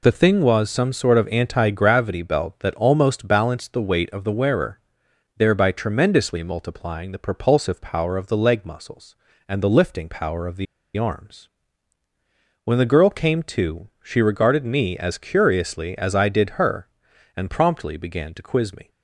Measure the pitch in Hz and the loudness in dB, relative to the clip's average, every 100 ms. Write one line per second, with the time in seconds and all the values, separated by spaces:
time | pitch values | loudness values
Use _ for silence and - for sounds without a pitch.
0 | 123 - 175 202 135 110 107 - 127 127 | 4 4 4 4 4 2 0 -2 -4 0
1 | 123 113 104 113 120 127 110 98 101 123 | 2 4 2 -2 0 0 0 4 4 4
2 | 110 87 85 76 82 _ 95 - 120 147 | 0 -8 -4 -2 -4 _ -6 0 2 4
3 | 139 - 95 104 117 123 - 127 101 87 | 2 0 0 2 2 -4 -6 -6 0 0
4 | 87 98 101 107 135 117 60 - _ _ | 0 -4 -4 -2 -2 -2 -4 -8 _ _
5 | _ _ _ _ 110 101 95 - 110 107 | _ _ _ _ 2 4 2 0 -4 0
6 | 190 170 - 87 85 87 - - 85 82 | 4 2 0 -6 -6 -8 -8 -12 -10 -10
7 | 92 95 - 95 - 143 - 90 - 82 | -10 -10 -8 -2 2 2 2 -6 -6 -4
8 | 85 92 95 107 117 117 87 76 - - | -2 -4 -2 0 2 0 -4 -16 -18 -20
9 | - _ _ _ - 98 101 120 180 - | -20 _ _ _ -8 -2 4 4 4 -4
10 | 80 - 80 85 87 90 95 _ _ 101 | -10 -8 -6 -4 -6 -8 -10 _ _ -4
11 | 113 - 101 - _ _ _ _ _ _ | -4 -6 -14 -20 _ _ _ _ _ _
12 | _ _ _ _ _ _ - 120 123 143 | _ _ _ _ _ _ -2 0 4 4
13 | 196 - 160 160 160 - 85 82 98 _ | 4 2 -2 -2 -4 -4 -4 -4 -14 _
14 | - 120 107 101 113 151 120 139 98 90 | -4 2 2 4 2 2 -2 -2 -2 -4
15 | 90 - - 185 196 92 85 - 82 95 | -6 -6 -4 2 2 2 -2 -8 -10 -4
16 | 98 98 104 104 104 - 175 - - _ | -2 0 2 2 -2 0 -2 -2 -14 _
17 | _ _ _ - 92 - 170 165 76 80 | _ _ _ -8 -8 0 0 0 -8 -8
18 | 87 85 78 - - 131 107 85 - _ | -8 -8 -8 -14 -4 -2 -2 -8 -20 _